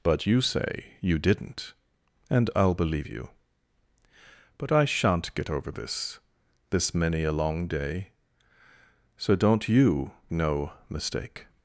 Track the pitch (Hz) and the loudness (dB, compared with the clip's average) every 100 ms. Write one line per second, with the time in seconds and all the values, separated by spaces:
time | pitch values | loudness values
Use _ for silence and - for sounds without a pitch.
0 | - 76 98 123 127 - - - - - | 2 0 2 2 2 -2 -4 -8 -14 -4
1 | 92 80 87 - - - - _ _ _ | 0 2 2 0 -2 -12 -16 _ _ _
2 | _ _ _ 123 113 - 95 90 82 76 | _ _ _ 0 2 2 2 2 0 -2
3 | - 57 - _ _ _ _ _ _ _ | -6 -10 -12 _ _ _ _ _ _ _
4 | _ _ - - _ - 139 151 143 - | _ _ -20 -20 _ -12 0 2 2 2
5 | 107 85 - - - 73 - - 57 - | 2 2 -2 -6 -4 -4 -4 -10 -8 -8
6 | - - _ _ _ _ _ 92 - 85 | -8 -12 _ _ _ _ _ 0 0 0
7 | 82 80 78 76 78 80 87 78 71 87 | 0 0 0 0 -2 -2 -4 -4 -4 -6
8 | 95 _ _ _ _ _ _ _ _ _ | -10 _ _ _ _ _ _ _ _ _
9 | _ _ - 95 107 110 - 120 127 71 | _ _ 0 4 4 2 4 4 4 2
10 | 67 - _ 82 80 73 73 - _ 78 | -4 -12 _ -2 0 0 -4 -10 _ -8
11 | - - - - - _ | -6 -8 -8 -16 -20 _